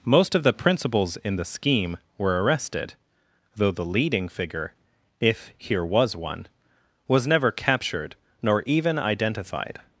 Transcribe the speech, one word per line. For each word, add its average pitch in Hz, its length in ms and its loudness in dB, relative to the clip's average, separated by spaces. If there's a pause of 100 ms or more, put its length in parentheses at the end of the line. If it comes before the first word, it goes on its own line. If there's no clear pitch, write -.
Most 151 300 4
of 180 80 2
the 135 120 4
principals 113 640 0
in 98 180 -4
the 90 100 -4
scheme 95 520 -2 (200)
were 92 240 0
arrested, 117 540 -2 (600)
though 104 160 2
the 87 140 -4
leading 101 440 0
figure, 80 440 -8 (460)
if - 380 0
here 92 280 -2
was 107 300 2
one, 82 320 -10 (600)
was 127 200 2
never 143 240 2
captured - 640 -2 (260)
nor 107 220 2
even 156 340 0
identified. 107 800 -4 (220)